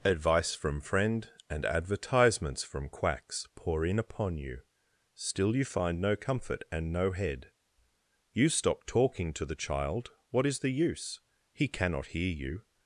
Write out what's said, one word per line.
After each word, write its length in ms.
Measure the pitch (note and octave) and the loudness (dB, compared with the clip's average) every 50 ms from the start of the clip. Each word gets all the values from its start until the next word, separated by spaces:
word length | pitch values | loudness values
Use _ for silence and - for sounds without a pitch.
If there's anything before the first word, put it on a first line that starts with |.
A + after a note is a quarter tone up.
| - | 4
Advice 520 | G2 F#2 D#2 D#2 E2 D#2+ E2+ D#2+ - - | 4 2 4 4 4 4 4 4 2 -6
from 260 | - - D2+ C#2+ D2 | -2 -2 -2 -2 -2
friend 480 | - - - F#2+ G#2 A2 A2+ A2+ A2 - - - _ | -4 0 2 2 4 4 2 0 -4 -8 -18 -20 _
and 160 | _ D2+ D2+ - | _ -6 -2 -2
advertisements 1000 | - D#2+ E2+ E2+ F#2 G2+ - - - - B2+ B2 A#2+ - - E2 C#2+ C2 - - | 0 0 0 0 0 -4 -4 -2 0 4 6 6 6 6 2 -4 -4 -4 -6 -8
from 260 | - - C2+ C#2 C#2 | -6 -6 -6 -6 -6
quacks 580 | - - - F2 C2+ - _ - - - - - _ | -6 -2 0 0 0 -2 _ -10 -10 -10 -10 -12 _
pour 320 | - - F2 D#2+ D#2 D#2+ | -8 -4 -2 0 0 2
in 140 | E2+ F2+ F#2 | 2 0 0
upon 360 | - _ - - A2 F#2 E2+ | -2 _ -4 -4 -4 -2 -2
you; 260 | D2+ C#2 C2 B1 C2 - _ _ _ _ _ _ _ _ _ _ | -4 -6 -8 -10 -10 -14 _ _ _ _ _ _ _ _ _ _
still 420 | - - - - - F#2+ G#2 A#2 | -10 -8 -6 0 2 2 2 2
you 80 | C3+ C3+ | 0 -2
find 380 | - - F#2+ F2+ F2 E2+ E2+ | 0 0 0 0 0 0 0
no 140 | F#2 G2+ G#2 | 2 0 0
comfort 480 | - - - C3+ A#2+ - - - - - _ | 0 -2 -4 -4 -4 -2 -4 -6 -6 -6 _
and 200 | - E2 D#2+ E2 | -4 -4 -2 -2
no 200 | E2 F2 F#2 F#2+ | 0 2 0 0
head. 400 | F2+ F#2 G2+ D2+ C#2 B1+ - - _ _ _ _ _ _ _ _ _ _ _ _ _ _ _ _ _ | 0 0 -2 -4 -4 -6 -10 -18 _ _ _ _ _ _ _ _ _ _ _ _ _ _ _ _ _
"You 160 | G#2 C3 D#3+ | 4 4 4
stop 380 | - - - F2+ D#2 - _ | 4 2 2 2 0 0 _
talking 440 | - - - B2+ C3 - - F2 D#2+ D2+ | 0 2 4 4 4 2 -2 -4 -4 -2
to 120 | - D#2 | -4 -6
the 80 | C#2+ D#2 | -6 -6
child. 540 | - - - D2 C#2+ C#2+ C#2+ E2+ A#2 A#2+ - _ _ _ _ | -8 -4 -2 -2 -2 0 -2 -2 -4 -6 -8 _ _ _ _
What 160 | - B2 C3 | 0 2 2
is 140 | C#3+ C3+ - | 2 0 0
the 100 | - C3+ | -2 -2
use? 500 | C3 C3+ E3+ D3+ - - - - - - _ _ _ _ _ _ | 0 0 0 0 0 -4 -8 -12 -12 -14 _ _ _ _ _ _
He 160 | _ - - | _ -2 -2
cannot 400 | B2+ - - F#2+ F2+ D#2+ C#2 - | -2 0 0 0 0 0 -2 -4
hear 240 | - - E2 F2 F#2 | -6 -4 -2 -2 -2
you! 360 | E2+ D2 C2 C2 D#2 G#2 _ _ _ _ _ | -2 -4 -4 -6 -6 -8 _ _ _ _ _